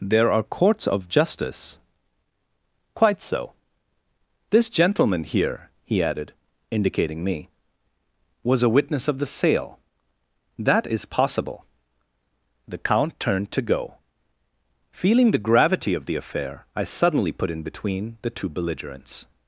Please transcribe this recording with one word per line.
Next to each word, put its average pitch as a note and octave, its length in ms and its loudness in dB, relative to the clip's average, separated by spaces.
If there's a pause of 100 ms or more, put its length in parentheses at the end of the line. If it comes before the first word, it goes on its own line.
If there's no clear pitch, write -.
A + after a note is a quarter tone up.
'There A2 280 4
are A2 120 2
courts - 440 0
of F#2+ 200 -2
justice.' - 680 -2 (1160)
"'Quite G#3 260 4
so.' - 320 -6 (960)
"'This A3+ 180 4
gentleman C3+ 560 2
here,' D#2 460 -2 (140)
he G2 180 0
added, D2+ 320 -4 (380)
indicating F2 520 -2
me, F2+ 260 -4 (920)
'was B2 200 2
a A#2+ 60 4
witness C#3 380 2
of C3+ 120 -2
the C#3 80 -2
sale.' G2+ 520 -2 (760)
"'That C#3+ 300 2
is A2 180 -2
possible.' - 600 -2 (1040)
"The F#2 100 -8
Count B2+ 400 0
turned G2+ 320 -2
to C3 120 -2
go. F2 340 -2 (920)
Feeling A3+ 440 4
the G#2+ 120 0
gravity A#2+ 500 4
of C#2+ 100 -4
the E2 100 -4
affair, C#2 520 -6 (100)
I G2+ 80 -2
suddenly B2 480 0
put F2+ 180 -4
in D#2+ 120 -6
between G2+ 600 -6
the A#2 80 -4
two - 180 -8
belligerents. D2+ 800 -8 (220)